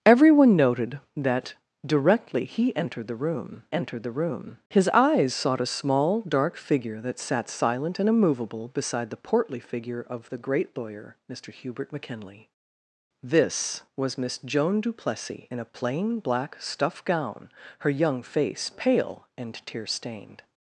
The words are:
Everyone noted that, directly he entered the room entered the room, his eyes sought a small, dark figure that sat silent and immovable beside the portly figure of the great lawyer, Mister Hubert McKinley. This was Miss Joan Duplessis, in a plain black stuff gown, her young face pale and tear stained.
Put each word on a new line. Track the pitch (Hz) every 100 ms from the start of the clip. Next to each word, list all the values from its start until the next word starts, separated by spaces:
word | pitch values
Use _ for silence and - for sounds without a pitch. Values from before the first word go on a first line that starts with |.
Everyone | 214 240 311 294 269
noted | 180 131 123 117 143 _
that, | - 135 127 - - _ _
directly | 139 151 143 220 - 131
he | - - 247
entered | 151 160 - 113
the | 113
room | 151 147 - 110 _
entered | 147 127 120
the | 120 120
room, | 170 123 - 113 _
his | 202 180
eyes | 233 277 294 135
sought | - 139 127
a | 127
small, | - 143 135 151 220
dark | 202 143 156
figure | - - 143 113 107
that | 123 123
sat | - 127 113
silent | - 123 123 156 180
and | 202
immovable | 226 185 123 110 113 117
beside | 143 - 123 117
the | 117
portly | - 220 226 123
figure | - 120 117 120 117
of | 123 -
the | 123
great | 123 139 - -
lawyer, | 110 104 117 - -
Mister | 127 -
Hubert | - 131 117 139
McKinley. | 147 - 117 98 101 110 _ _ _ _ _ _ _
This | 127 160 117 - - - _ -
was | 131 -
Miss | 123 -
Joan | 127 143 160 208
Duplessis, | 233 226 - 110 - - -
in | 120
a | 113
plain | - 123 143 214 233
black | 131 123 143 -
stuff | - - 143 -
gown, | - 170 127 - - - - -
her | 151
young | 139 160 127
face | - 156 127 - - -
pale | 254 240 - 92 _
and | - 117 110
tear | - 120 104
stained. | - 123 107 104 104 _ _